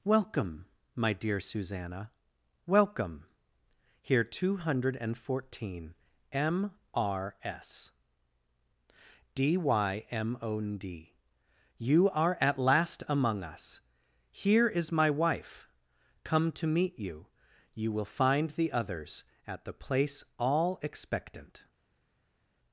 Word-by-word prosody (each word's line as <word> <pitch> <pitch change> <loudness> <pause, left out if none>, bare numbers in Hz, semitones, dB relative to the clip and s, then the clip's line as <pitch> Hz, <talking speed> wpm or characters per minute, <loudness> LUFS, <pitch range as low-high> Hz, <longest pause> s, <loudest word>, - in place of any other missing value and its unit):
"Welcome, 210 - +2 0.3
my 110 -2 +2
dear 100 0 -1
Susanna, 95 0 -6 0.6
welcome. 195 - +3 0.8
Here 125 -3 +4
two 185 - -1
hundred 130 -6 0 0.2
fourteen 115 - -6 0.4
M 165 +9 +1 0.2
R 100 0 -1
S. - - -7 1.4
DYMOND. 110 - -1 0.7
you 155 +11 +6
are 170 +1 +2
at 140 0 +4
last 140 +6 +4
among 120 -9 +1
us. 80 - -8 0.5
Here 225 +4 +5
is 170 -6 -1
my 155 -2 +5
wife 165 +3 -1 0.6
come 160 +1 +2
to 165 - -4
meet 175 +4 +1
you. 90 -7 -8 0.5
You 110 0 -2
will 105 -1 -2
find 135 +8 +2
the 165 +2 0
others 90 -11 -3 0.2
at - - -9
the - - -8
Place 140 +2 0 0.2
all 155 +9 +2
expectant! 150 - -6
130 Hz, 100 wpm, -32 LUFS, 105-165 Hz, 1.4 s, you